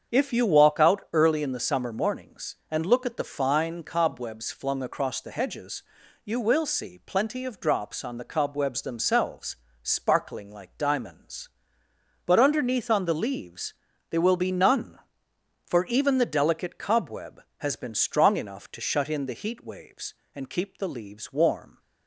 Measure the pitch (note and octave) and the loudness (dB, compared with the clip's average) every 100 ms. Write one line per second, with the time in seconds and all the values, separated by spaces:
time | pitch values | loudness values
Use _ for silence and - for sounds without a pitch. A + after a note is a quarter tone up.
0 | _ B3 C#4 A#3+ A#3 D3 D3+ D3+ D#3+ G3 | _ 0 2 0 6 8 8 8 4 4
1 | - D#3+ D#3+ D#3 C#3+ B2 - C3+ B2 A2+ | 0 4 4 4 -2 -4 -2 -2 -2 -2
2 | F3 C#3 F2+ - - - _ D#3 E3 B3 | -2 -4 -12 -16 -16 -16 _ -4 2 2
3 | B3 - - - C3+ D3 E3 E3+ D#3 E3+ | 0 -6 -8 -2 2 2 0 -6 -4 0
4 | E3 B2 A#2+ A2 - - C3+ C3+ B2+ - | 0 0 -10 -8 -12 -6 -4 -4 -6 -4
5 | C3+ - A2+ C#3 B3+ A#2+ F#2 - _ _ | -4 -4 -8 -6 -6 -6 -12 -14 _ _
6 | - _ - A#3+ G#3+ D4 D#4+ - G2+ F2+ | -20 _ -6 -2 2 2 0 -6 -8 -14
7 | - F#3 A3 B3+ B3+ G#3 D#3+ B2 G#2 - | -4 -2 -2 -6 -8 -2 0 0 -2 -8
8 | B2+ A#2+ A#2+ D#3+ C#3+ C#3 C#3 B2 C3+ A#2+ | -8 -10 -4 0 0 0 -2 -2 -8 -4
9 | - A#3 A#2 D2 - - _ _ - - | 0 2 0 -6 -14 -14 _ _ -6 -2
10 | - E3 - A2+ G2+ G#2 F#2+ _ C#3+ D3 | 2 2 2 -12 -10 -16 -16 _ 0 0
11 | G2+ E2 _ - - _ _ _ _ _ | -4 -14 _ -16 -16 _ _ _ _ _
12 | _ _ - F#3 C#4 D4+ B3 B3+ - G#3 | _ _ 2 6 6 4 0 -2 0 0
13 | F3 D#3 A#3+ A3+ F2+ F2 - _ _ _ | 2 0 -2 -4 -8 -12 -12 _ _ _
14 | _ E3 F3 F#3 F#3 F#3 F#3+ C4 - - | _ 2 2 2 0 4 4 4 -2 -16
15 | _ _ _ _ _ _ _ F3 F3+ B3 | _ _ _ _ _ _ _ 0 2 2
16 | C#4 C4 G#3 D3 D3+ D#3+ F3 _ - A3+ | 2 2 0 2 2 0 -4 _ 0 0
17 | D3 G#2 E2+ - _ _ D3 - B2 A2 | 0 -10 -10 -14 _ _ -6 -4 -6 -4
18 | - D3+ F3 G3 G#2 G2 - - - D3+ | -2 4 4 4 -6 -12 -16 -10 -4 -2
19 | C#3 D3 C3+ A2+ G#3 A#3 A#3 G2+ C#2+ - | -2 -4 -4 -4 -6 -8 -10 -12 -16 -14
20 | - _ _ C#3+ C3+ - F#3+ _ F#3 B2+ | -14 _ _ -12 -6 -6 -6 _ -6 -6
21 | G2+ G#2+ - C#3 D#3+ F#2 E2+ _ _ _ | -10 -12 -8 2 2 0 -10 _ _ _